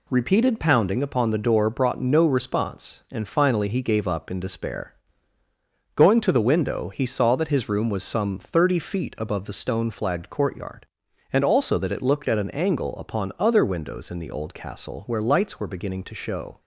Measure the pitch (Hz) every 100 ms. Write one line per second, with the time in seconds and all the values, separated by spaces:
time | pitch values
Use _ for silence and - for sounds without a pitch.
0 | _ 127 123 202 254 220 160 127 98 107
1 | 143 131 117 107 117 110 107 113 127 -
2 | 127 151 165 127 - 160 92 - - -
3 | _ 123 104 - 143 117 101 120 127 107
4 | 98 80 - 92 90 - 78 50 50 _
5 | _ _ _ _ _ _ _ _ _ -
6 | 170 233 208 131 107 170 135 53 80 -
7 | 127 - 117 131 160 143 110 104 113 101
8 | - 113 101 92 - 170 180 180 - 190
9 | 135 - 104 101 98 101 - 113 113 -
10 | 101 87 90 - 143 - - - - _
11 | _ _ _ 135 139 233 - 95 90 98
12 | 127 143 135 110 98 127 190 147 71 -
13 | - 113 95 - 220 233 120 87 73 58
14 | - 87 78 - 78 - 67 - - 62
15 | 101 113 110 156 208 - 95 90 101 95
16 | - 110 - 92 50 -